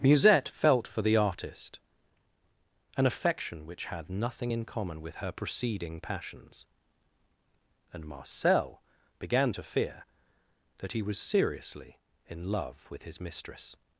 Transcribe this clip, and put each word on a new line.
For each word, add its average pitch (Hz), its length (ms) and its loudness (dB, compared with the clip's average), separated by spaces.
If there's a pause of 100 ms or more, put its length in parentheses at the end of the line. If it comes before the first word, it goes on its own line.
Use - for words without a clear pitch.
Musette 147 460 8
felt 131 380 4
for - 160 -2
the 110 120 6
artist 98 640 0 (1160)
an 135 80 4
affection - 640 -2
which 85 180 -8
had 85 260 -6
nothing 117 440 -2
in 117 120 -2
common 87 380 -4
with 78 140 -8
her 92 160 -4
preceding 87 680 -4
passions; - 680 -10 (1200)
and 80 140 -10
Marcel 78 760 0 (340)
began 120 340 2
to 98 120 -6
fear - 420 -2 (720)
that 95 140 -8
he 113 100 -2
was 101 160 -2
seriously 76 800 -2 (300)
in 87 240 -4
love 76 380 -4
with 73 140 -10
his 82 180 -8
mistress. - 560 -10 (220)